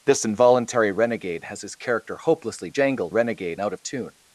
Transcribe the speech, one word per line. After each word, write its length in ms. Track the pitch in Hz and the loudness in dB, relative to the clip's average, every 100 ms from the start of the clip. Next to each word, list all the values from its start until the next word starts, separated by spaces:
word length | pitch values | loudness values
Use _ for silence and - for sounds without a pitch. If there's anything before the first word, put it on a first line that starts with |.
This 200 | - 135 | 2 2
involuntary 640 | 113 104 123 123 117 123 107 | 0 6 6 6 2 0 0
renegade 520 | 95 117 110 95 85 | 2 0 0 -6 -8
has 180 | - 104 | -8 -12
his 140 | 101 | -14
character 420 | - 127 113 - 117 | -10 -4 -4 -4 -4
hopelessly 540 | - 160 113 - 90 | 0 0 -2 -10 -6
jangled 420 | - 139 131 85 | 0 0 0 -2
renegade 520 | 104 117 104 90 82 | 0 0 -2 -6 -4
out 140 | 101 | -6
of 100 | 92 | -6
tune. 300 | - 135 92 _ _ | -10 -10 -10 _ _